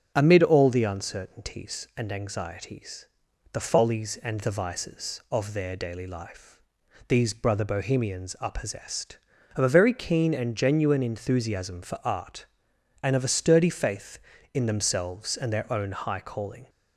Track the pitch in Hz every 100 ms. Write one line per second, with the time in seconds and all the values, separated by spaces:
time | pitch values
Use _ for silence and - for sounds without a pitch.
0 | _ 143 147 175 165 151 135 123 110 98
1 | - 101 95 - - 98 95 - - -
2 | 107 101 98 - 85 90 - - - -
3 | - _ _ _ _ - - 113 117 113
4 | 107 - 117 107 110 104 90 87 - -
5 | - - _ 123 104 104 92 92 90 87
6 | 92 85 85 - - _ _ _ _ -
7 | - 123 117 107 123 104 104 101 98 131
8 | 110 92 92 - 113 - 110 - - -
9 | - - _ _ _ - 131 160 226 240
10 | - 165 165 135 120 110 131 156 151 143
11 | 120 110 - 127 113 95 92 90 - -
12 | 123 92 - - - _ _ _ _ _
13 | 135 131 127 - - 165 170 - 123 101
14 | - - - - _ 143 117 107 - 98
15 | 90 92 - - 123 107 - 110 101 98
16 | - 95 - - 101 123 123 _ _